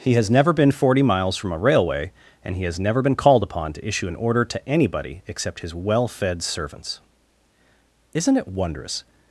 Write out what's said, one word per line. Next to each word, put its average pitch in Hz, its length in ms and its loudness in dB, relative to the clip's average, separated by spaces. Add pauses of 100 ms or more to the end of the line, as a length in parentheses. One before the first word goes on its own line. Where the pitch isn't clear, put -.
He 127 140 2
has 113 160 2
never 143 200 6
been 147 200 4
forty 135 320 4
miles 95 340 2
from 95 140 -6
a 80 80 -4
railway, 87 520 2 (320)
and 95 120 -8
he 92 80 -4
has 85 160 -4
never 110 240 0
been 135 120 2
called 127 280 6
upon 80 300 -6
to - 140 -10
issue 104 200 -6
an 85 80 -6
order 117 280 0
to - 260 -6
anybody 92 580 -2
except - 320 -8
his 85 160 -12
well 104 320 0
fed 90 340 -4
servants. - 600 -8 (1080)
Isn't 262 260 2
it - 100 -4
wondrous? 92 560 -6 (280)